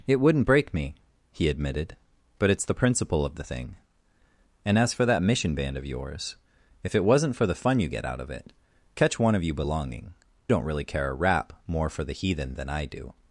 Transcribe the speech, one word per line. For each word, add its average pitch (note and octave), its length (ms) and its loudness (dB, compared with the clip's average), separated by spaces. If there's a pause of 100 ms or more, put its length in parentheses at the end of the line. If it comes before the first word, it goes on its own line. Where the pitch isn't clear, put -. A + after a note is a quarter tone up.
"It C3+ 120 4
wouldn't D3 280 4
break C#3 260 4
me," D2 220 -4 (360)
he E2 160 0
admitted, C#2+ 480 -2 (440)
"but G2 100 2
it's G2 160 0
the - 80 -2
principle A#2+ 500 0
of C#2+ 120 -4
the - 80 -12
thing. B1+ 340 -10 (880)
And G#2 140 4
as A#2 160 2
for B2 120 2
that G#2 180 4
Mission F#2 320 2
Band C#2 200 -4
of C2+ 100 -8
yours, C2+ 520 -10 (460)
if F#2 120 -4
it F#2+ 80 4
wasn't C3 320 4
for A#2 100 2
the F2 100 0
fun B2+ 240 2
you D#2+ 80 0
get A1+ 180 -6
out B1+ 140 -6
of C2 100 -10
it, - 240 -14 (420)
catch - 240 2
one A2 160 4
of F2 80 0
you D#2 100 0
belonging. C#2+ 600 -4 (360)
Don't E2+ 160 2
really D2 200 -4
care C#2 240 -4
a C2 60 -4
rap E2+ 380 0 (140)
more D#2+ 220 0
for D2+ 160 -6
the C#2 80 -6
heathen C#2+ 420 -2
than C2 140 -8
I D2 180 -4
do." - 260 -14 (180)